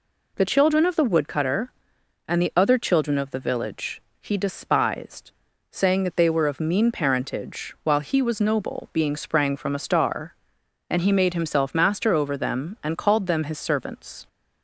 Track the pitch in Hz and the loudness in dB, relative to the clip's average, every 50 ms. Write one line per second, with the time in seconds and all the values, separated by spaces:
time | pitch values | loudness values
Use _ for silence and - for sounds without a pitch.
0 | _ _ _ _ _ _ _ - 190 - - 277 285 311 302 311 320 359 330 - | _ _ _ _ _ _ _ -2 0 2 4 4 4 6 4 4 2 2 2 2
1 | 294 226 185 160 151 - - 151 135 131 135 175 240 - _ _ _ _ _ _ | 0 4 2 2 0 0 -2 -2 0 0 0 -2 -2 -6 _ _ _ _ _ _
2 | _ _ _ _ _ - 170 170 170 - _ 175 196 202 254 247 - - 180 160 | _ _ _ _ _ -2 0 0 0 2 _ 2 4 4 4 2 2 2 2 2
3 | 147 151 143 139 139 135 - 131 131 131 127 120 113 107 98 - - - - - | 2 2 -2 -2 -2 -4 -6 -6 -2 -2 -2 -2 -4 -6 -8 -10 -12 -12 -12 -14
4 | _ _ _ _ _ - 208 190 196 190 - - - _ 151 135 127 110 82 - | _ _ _ _ _ -4 -2 -2 -2 -4 -6 -8 -2 _ 2 2 2 0 -2 -4
5 | - - - - _ - _ _ _ _ _ _ _ _ _ - - 185 185 190 | -10 -14 -16 -20 _ -20 _ _ _ _ _ _ _ _ _ 0 0 2 2 2
6 | 190 180 _ - 170 165 160 160 156 147 143 - 156 156 175 202 226 240 233 - | 0 -2 _ 2 2 2 4 2 0 0 0 -2 -2 0 2 2 2 0 0 0
7 | 156 139 131 127 131 - - 107 110 - - - - - - _ _ 156 147 147 | 0 2 2 0 -2 -4 -6 -8 -8 -8 -12 -12 -14 -14 -16 _ _ 0 0 0
8 | 151 - - 269 262 233 226 - 208 214 220 220 - - - - - - _ 160 | 0 0 0 0 0 0 0 0 0 0 0 0 -2 -4 -8 -8 -12 -4 _ -2
9 | 156 147 147 - - - - 151 143 139 139 - - 143 143 143 - - 185 165 | 0 0 -2 -4 -6 0 0 0 2 2 -2 -4 -4 -6 -6 -4 -2 0 2 2
10 | 139 - - - 156 165 _ _ _ _ _ _ _ _ _ _ _ _ 160 175 | 2 0 -2 -6 -8 -12 _ _ _ _ _ _ _ _ _ _ _ _ -2 0
11 | 170 202 196 190 185 180 180 170 165 - - 143 135 135 - 165 165 196 202 - | 2 2 2 2 2 0 0 -2 -4 0 0 0 0 0 0 0 2 2 0 -2
12 | - 226 180 151 147 143 143 135 135 123 120 127 143 170 214 _ - 156 165 - | 0 0 2 2 0 -2 -2 -4 -2 -2 -2 -4 -6 -8 -10 _ -6 -6 -6 0
13 | - 202 214 220 196 175 170 160 156 147 156 - - - 151 175 - - - _ | 2 2 2 2 0 -2 -2 -2 -2 -4 -6 -8 -2 -2 -2 -2 -2 -8 -12 _
14 | - - - - - _ _ _ _ _ _ _ | -16 -18 -18 -18 -20 _ _ _ _ _ _ _